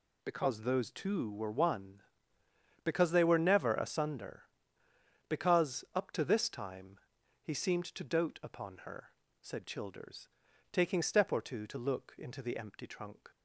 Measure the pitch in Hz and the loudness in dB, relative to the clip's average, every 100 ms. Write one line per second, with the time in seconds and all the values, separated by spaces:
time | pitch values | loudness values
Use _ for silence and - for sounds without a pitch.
0 | _ _ - - 160 110 113 131 117 - | _ _ -10 0 0 0 0 0 0 -6
1 | 190 202 113 104 107 113 170 110 98 98 | -2 -2 -2 -4 -4 2 2 2 -6 -18
2 | _ _ _ _ _ _ _ _ - - | _ _ _ _ _ _ _ _ -4 2
3 | 170 175 170 165 165 196 131 - - - | 4 6 6 6 6 4 4 0 0 -2
4 | 151 135 101 - _ _ _ _ _ _ | -2 -4 -8 -12 _ _ _ _ _ _
5 | _ _ _ 151 180 175 147 123 - 180 | _ _ _ 0 6 6 4 -2 -4 -6
6 | - - 135 120 - - 98 95 95 98 | -4 -4 2 2 2 -6 -8 -10 -14 -20
7 | _ _ _ _ - 147 - 175 170 - | _ _ _ _ -6 -2 0 0 -2 -8
8 | 139 165 165 - 139 - 101 92 - - | -2 0 0 -4 -14 -10 -10 -10 -12 -12
9 | - _ _ _ - 120 - - 101 90 | -14 _ _ _ -8 -8 -6 -6 -6 -8
10 | - - - _ _ _ _ - 175 175 | -14 -14 -20 _ _ _ _ 2 2 2
11 | - 208 202 123 - 113 107 123 123 131 | 4 4 4 0 -2 -8 -6 -4 -2 -2
12 | - - 127 127 117 117 110 - 117 - | -6 -14 -10 -6 -6 -6 -8 -12 -14 -12
13 | 104 104 - _ | -12 -14 -20 _